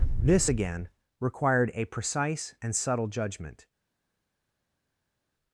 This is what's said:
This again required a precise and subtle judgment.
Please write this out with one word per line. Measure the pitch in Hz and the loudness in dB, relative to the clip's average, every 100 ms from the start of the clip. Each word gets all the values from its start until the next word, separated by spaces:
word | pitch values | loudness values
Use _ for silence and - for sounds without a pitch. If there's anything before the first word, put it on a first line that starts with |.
| - - | 2 4
This | 123 180 - | 4 4 4
again | 117 92 85 90 _ _ _ | 0 -2 -4 -10 _ _ _
required | 127 - 139 127 120 | -6 0 2 4 2
a | 110 113 | 0 -6
precise | - - 151 143 156 - _ | -4 -4 -2 -2 -4 -8 _
and | 117 107 | -4 -4
subtle | - 120 110 | -2 -2 -2
judgment. | 110 104 - 80 58 _ _ _ _ _ _ _ _ _ _ _ _ _ _ _ _ _ _ _ | -4 -6 -6 -12 -14 _ _ _ _ _ _ _ _ _ _ _ _ _ _ _ _ _ _ _